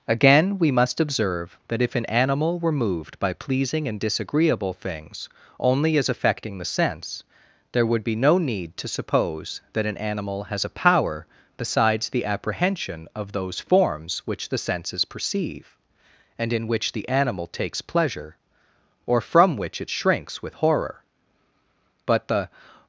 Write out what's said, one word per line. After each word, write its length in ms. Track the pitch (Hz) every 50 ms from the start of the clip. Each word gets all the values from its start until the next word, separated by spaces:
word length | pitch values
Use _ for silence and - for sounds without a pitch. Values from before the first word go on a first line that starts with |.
| _
Again 500 | - 117 107 - 135 139 151 175 196 202
we 140 | 185 175 151
must 280 | 127 123 123 - - -
observe 580 | 160 151 135 - 110 95 90 85 85 85 - _ _
that 140 | - 117 113
if 140 | 123 120 -
an 100 | 123 110
animal 540 | - 110 120 127 139 135 143 151 165 175 175
were 120 | 170 165
moved 480 | 156 143 120 104 90 82 80 - - _
by 140 | 98 95 90
pleasing 540 | _ - - 131 131 135 123 - 156 156
and 120 | 127 110 101
disagreeable 760 | - 107 - - 104 - - 151 165 160 123 101 104 95 90
things 560 | _ - 95 82 78 78 78 - - - - _ _ - - _ -
only 380 | - 127 131 139 151 160 156
as 120 | 147 131 -
affecting 480 | 123 - - 113 101 - - 110 101
the 80 | 95 87
sense, 580 | - - - 170 127 82 78 - - - - - _ _ _ _ _ _ _ _ _
there 140 | - 123 117
would 180 | 113 117 113 107
be 120 | 117 110
no 220 | 110 123 143 170
need 400 | 190 175 135 113 98 87 82 -
to 100 | - -
suppose 760 | - - - - - - 131 104 87 78 78 78 - - - _ _ -
that 120 | 110 104
an 120 | 107 101
animal 460 | - 107 107 104 104 101 101 98 98 101
has 200 | - 107 101 -
a 60 | -
power 560 | _ - - 175 180 160 110 85 78 76 - _ _ _ _ _ _
besides 520 | - 117 - - 135 113 110 110 113 - -
the 160 | - 123 -
apprehension 840 | 104 104 101 - 110 101 - 175 190 202 - - - 87 80 82 - _
of 200 | 110 104 98 101
those 260 | 101 95 92 90 -
forms 600 | - - 175 190 180 107 78 76 80 85 - - _
which 240 | - 104 - - -
the 80 | -
senses 460 | 113 - - 95 87 85 - - 90 -
perceive, 720 | _ - 107 - - - 202 180 107 76 80 - - _ _ _ _ _ _ _ _ _ _ _ _ _
and 160 | - 117 117 117
in 140 | 110 113
which 260 | 110 113 110 - - -
the 140 | 113 - -
animal 380 | 127 139 139 131 101 90 87
takes 340 | - - - 107 95 - -
pleasure, 560 | - - - 170 165 135 - 78 76 78 - _ _ _ _ _ _ _ _ _ _ _ _ _ _
or 140 | - 123 120
from 380 | - - - 165 180 190 147
which 240 | 107 92 82 - -
it 80 | 95 -
shrinks 520 | - - - 190 165 95 73 - - -
with 120 | - 80 -
horror. 480 | - - 160 156 120 76 - - - _ _ _ _ _ _ _ _ _ _ _ _ _ _ _ _ _ _ _ _ _
But 240 | - 117 110 _ -
the 200 | 113 104 92 - _ - - - - - _